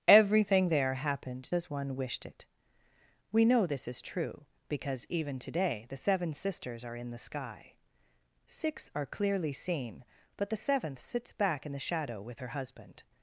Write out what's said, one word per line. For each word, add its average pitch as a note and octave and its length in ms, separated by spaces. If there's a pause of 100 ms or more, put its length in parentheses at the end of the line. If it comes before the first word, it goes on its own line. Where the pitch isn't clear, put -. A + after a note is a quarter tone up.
Everything G3+ 600
there C3+ 260
happened C3 580
as F3 180
one C#3 260
wished C3 300
it. - 200 (840)
We A3+ 120
know A#3 220
this C#3+ 220
is B2+ 140
true, - 420 (240)
because C3+ 400
even C#3+ 300
today B2+ 500
the C#3 80
seven F3 380
sisters A#2+ 500
are A#2+ 120
in A#2+ 140
the A#2+ 80
sky. B2 540 (760)
Six - 480
are C#3+ 120
clearly G3 480
seen, B2+ 500 (320)
but - 140
the A3 60
seventh G3 440
sits - 320
back E3+ 320
in D3 80
the C#3 60
shadow C3 420
with A#2 200
her B2+ 80
husband. C3 560 (180)